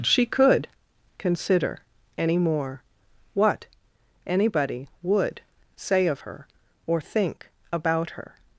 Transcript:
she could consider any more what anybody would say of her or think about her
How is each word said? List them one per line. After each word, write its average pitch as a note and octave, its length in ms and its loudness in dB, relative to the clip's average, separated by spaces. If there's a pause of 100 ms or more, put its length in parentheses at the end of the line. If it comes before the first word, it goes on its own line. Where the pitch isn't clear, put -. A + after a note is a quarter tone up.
she - 220 2
could A3+ 420 2 (500)
consider F3 640 0 (380)
any E3 200 0
more D3+ 460 -2 (500)
what G3 340 0 (580)
anybody D3 640 -2 (120)
would F3+ 400 0 (340)
say F#3 320 0
of D3+ 140 -2
her - 280 -14 (400)
or E3 140 0
think - 480 -2 (220)
about E3 400 -2
her - 280 -16 (180)